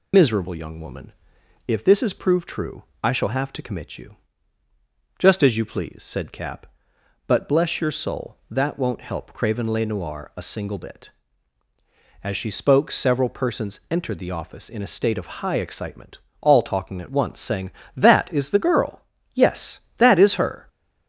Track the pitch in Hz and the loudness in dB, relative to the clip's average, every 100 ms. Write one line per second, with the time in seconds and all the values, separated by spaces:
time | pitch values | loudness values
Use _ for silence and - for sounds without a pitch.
0 | _ 196 135 107 90 85 80 80 78 67 | _ 6 6 2 -2 -6 -8 -10 -12 -12
1 | - _ _ _ _ _ - 110 - 196 | -16 _ _ _ _ _ -4 0 4 4
2 | 226 - 185 180 - - 80 - _ _ | 4 -2 0 0 0 -8 -8 -10 _ _
3 | 117 123 104 127 135 - - 92 76 - | -2 0 -2 -2 -6 -10 -8 -8 -8 -16
4 | - 104 _ _ _ _ _ _ _ _ | -18 -20 _ _ _ _ _ _ _ _
5 | _ _ 185 185 139 110 110 101 85 - | _ _ 4 6 4 4 -2 -4 -6 -10
6 | - - 85 - 78 - - _ _ _ | -6 -6 -6 -8 -8 -10 -18 _ _ _
7 | _ _ - 123 - 151 170 - 156 - | _ _ 0 0 2 0 0 -2 -4 -4
8 | - 82 - - _ 123 143 - 127 123 | -6 -6 -10 -16 _ -4 -4 -2 -4 -4
9 | - 85 - - 110 110 113 110 110 104 | -6 -8 -8 -4 -2 0 -2 -2 -2 -4
10 | 82 73 - - - - 101 98 87 - | -6 -8 -12 -12 -8 -6 -6 -6 -10 -16
11 | - _ _ _ _ _ _ _ _ _ | -20 _ _ _ _ _ _ _ _ _
12 | _ - 101 101 110 - - 139 - - | _ -10 -6 -4 -6 -2 4 4 2 -2
13 | 131 123 123 - 127 - 104 - _ 175 | 0 2 0 -2 -4 -4 -8 -8 _ -6
14 | - 85 90 87 80 82 - 113 98 - | -4 -6 -6 -6 -8 -12 -10 -8 -8 -2
15 | 120 101 - - 190 143 90 - 82 - | -2 -2 -6 -8 -4 -4 -4 -8 -10 -10
16 | 50 - _ _ 147 135 - 98 - 92 | -20 -20 _ _ 4 4 4 -4 -4 -10
17 | 87 135 107 - - 98 95 - - - | -4 -2 -2 -6 -4 -4 -4 -12 -16 4
18 | 208 147 - 151 135 202 330 349 98 - | 6 6 2 -2 0 0 2 2 0 -8
19 | _ _ _ - 254 - - - _ _ | _ _ _ 2 2 2 -10 -12 _ _
20 | 247 175 202 - 151 - - _ _ _ | 4 8 6 4 -2 -4 -20 _ _ _